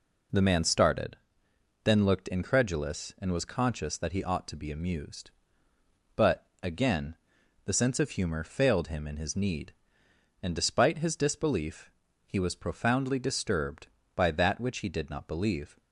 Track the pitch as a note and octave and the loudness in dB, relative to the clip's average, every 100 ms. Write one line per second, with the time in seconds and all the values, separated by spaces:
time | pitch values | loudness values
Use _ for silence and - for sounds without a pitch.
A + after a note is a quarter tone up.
0 | _ _ _ G2+ F#2+ F2 E2 - E2+ C#2+ | _ _ _ 4 6 4 2 4 4 4
1 | - - _ _ _ _ _ _ - G#2+ | -6 -12 _ _ _ _ _ _ 2 4
2 | G2 F#2 - F#2 - C3 A2+ D#2+ D2 D2+ | 4 2 0 -4 2 2 2 -2 -4 -6
3 | - - F#2+ F2 - - B2 - D2+ - | -12 -8 -4 -2 -4 -2 -2 -2 -6 -4
4 | - F#2 F2+ F2+ - D2+ D2 D2 F2+ E2 | -4 -4 -2 -4 -4 -10 -8 -4 -4 -4
5 | - - - _ _ _ _ _ _ _ | -6 -14 -18 _ _ _ _ _ _ _
6 | _ - G#2 - _ _ F#2 D#2+ C3 E2 | _ 4 4 4 _ _ -8 0 0 2
7 | C#2+ - _ _ _ _ - F#2+ B2 B2 | -2 -12 _ _ _ _ -4 0 0 0
8 | D3+ - F2+ D#2+ D#2+ - C3+ G2 D2+ D2+ | -2 0 -2 -2 -6 0 2 2 0 -6
9 | D2+ D2+ D#2 - G2+ D2+ - _ _ _ | -6 -6 -4 -2 -2 -2 -8 _ _ _
10 | _ _ _ _ F#2 E2 - - C3 D#3 | _ _ _ _ -4 -2 -2 4 2 2
11 | E3 - C#3+ - D#3 G#2 D#2 - - _ | -4 0 -2 0 -2 0 -2 -8 -20 _
12 | _ _ _ G2+ F2+ - F2 - A#2 B2+ | _ _ _ -2 -2 -2 -8 -2 0 0
13 | C3 C3+ C3+ - - F2+ C#2 D2 - _ | 0 -2 -2 -4 -2 -2 -2 -8 -20 _
14 | _ - F2 D#2 F2+ - A#2+ - G2 D#2+ | _ 0 2 4 2 2 -4 -4 -6 -6
15 | D2 D2 - D#2+ G#2+ D#2+ C#2+ _ _ | -6 -10 -6 -4 -2 -2 -8 _ _